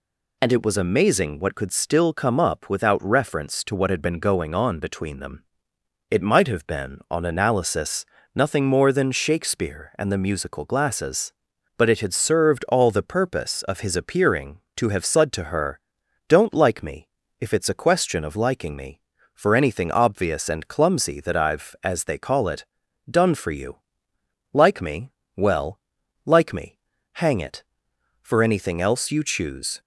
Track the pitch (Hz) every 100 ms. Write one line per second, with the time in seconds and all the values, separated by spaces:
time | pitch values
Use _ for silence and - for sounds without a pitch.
0 | _ _ _ _ 123 120 110 101 90 110
1 | 202 95 78 73 95 - 95 - - 151
2 | 170 151 135 127 151 - - 98 110 101
3 | 95 127 120 82 73 - - 98 95 90
4 | 87 85 101 98 78 87 123 82 78 -
5 | 80 67 67 71 _ _ _ _ _ _
6 | _ - 98 139 165 90 - 76 67 67
7 | _ 85 85 85 107 104 87 82 78 -
8 | - _ _ 113 143 151 135 135 139 135
9 | 135 127 - 160 - - 82 73 - -
10 | 101 98 95 98 - - 73 127 143 -
11 | 69 65 - _ _ _ _ - 113 110
12 | 98 - - 160 156 135 - 127 123 101
13 | - 180 185 78 - - - 98 104 87
14 | - 180 175 80 69 82 _ - 113 98
15 | - 160 156 - 80 82 73 67 _ _
16 | _ _ _ 156 226 - 135 - 80 71
17 | _ _ _ _ 117 104 - 92 165 180
18 | - 85 76 92 120 131 78 71 67 -
19 | _ _ _ _ 104 113 139 - 85 -
20 | 120 101 87 73 - 80 - - 165 170
21 | - 71 87 85 78 76 - - - 87
22 | - 73 - 135 95 71 - _ _ _
23 | - 170 180 147 - 71 65 - _ _
24 | _ _ _ _ _ 139 170 208 82 76
25 | 127 _ _ - 98 80 73 - _ _
26 | _ _ - 170 160 95 - _ _ _
27 | _ - 165 113 71 - _ _ _ _
28 | _ _ - 117 113 101 - 85 95 127
29 | - 151 151 - 78 67 - -